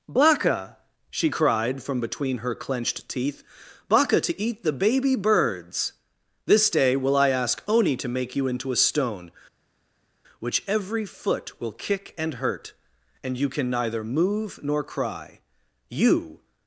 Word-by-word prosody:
"Baka!" 300 +4 +3 0.3
she 320 - +1
cried 130 - +1
from 135 -3 -3
between 130 +2 -3
her 120 +1 -4
clenched 125 -3 -4
teeth. 135 +2 -4 0.5
"Baka - - +5
to 340 - -2
eat 230 +1 -3
the 155 - +2
baby 260 - +2
birds! 95 - +1 0.5
This 215 0 +7
day 135 -7 +3
will 135 +1 +1
I 140 -1 +5
ask 125 -3 +1
Oni 215 - +3
to - - -5
make 125 0 -4
you 135 -1 -1
into 130 +1 -3
a 125 - -2
stone, 105 - +2 1.1
which 120 +1 -1
every 215 +2 -1
foot - - -5
will - - -4
kick 200 -1 -5
and 160 0 -3
hurt, 130 +1 -4 0.5
and 130 -1 -4
you 140 +2 +1
can 135 -1 -3
neither 115 -2 -2
move 185 - -1
nor 150 +1 -1
cry. - - -6 0.5
You 80 - +1
135 Hz, 150 wpm, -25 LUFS, 125-200 Hz, 1.1 s, This